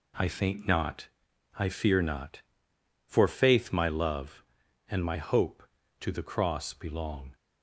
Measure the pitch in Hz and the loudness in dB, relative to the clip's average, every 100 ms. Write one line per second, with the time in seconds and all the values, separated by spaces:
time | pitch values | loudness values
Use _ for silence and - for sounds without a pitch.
0 | _ - 92 - 95 92 - 85 78 - | _ -2 -2 0 -2 -2 2 2 2 -6
1 | - _ _ _ _ - 98 - 107 95 | -18 _ _ _ _ -4 -4 2 4 4
2 | 80 71 69 - _ _ _ _ _ _ | 2 -4 -8 -16 _ _ _ _ _ _
3 | _ - 98 - 131 120 - 90 85 78 | _ 4 4 4 4 4 2 0 0 0
4 | 82 73 69 - _ _ _ _ _ 98 | -2 -2 -8 -16 _ _ _ _ _ -4
5 | 87 80 80 123 87 - - _ _ _ | -2 -4 0 0 0 -6 -20 _ _ _
6 | - 87 - - 90 78 - - 85 80 | -6 -6 -6 -2 -2 -2 -8 -10 -8 -6
7 | 80 69 67 - _ _ | -6 -8 -14 -20 _ _